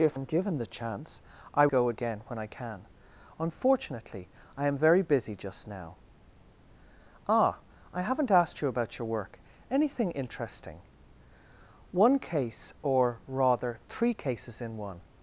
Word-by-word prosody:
"If 150 -4 +3
am 135 0 -6
given 165 +3 0
the 120 - -3
chance, 115 -4 -5 0.3
I 145 0 +7
go 130 -3 +3
again 115 -2 -3
when 120 -3 -7
I 110 - -5
can. 110 -3 -10 0.5
Unfortunately, 160 - -1 0.3
I 140 - -1
am 145 0 +2
very 160 +6 +6
busy 135 - +1
just 95 0 -4
now." 95 -6 -11 1.3
"Ah, - - +4 0.3
I 180 - -2
haven't 260 +5 0
asked 175 -3 +5
you 145 - 0
about 120 -3 -2
your 115 - -5
work. 110 -3 -5 0.3
Anything 270 -5 +1
interesting?" 130 -4 -5 1.1
"One 225 +9 +6
case, 140 - 0
or, 130 -4 +2
rather, 125 -3 +1
three 235 +1 0
cases 120 - -1
in 115 -2 -7
one." 100 -4 -9
130 Hz, 140 wpm, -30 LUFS, 115-165 Hz, 1.3 s, I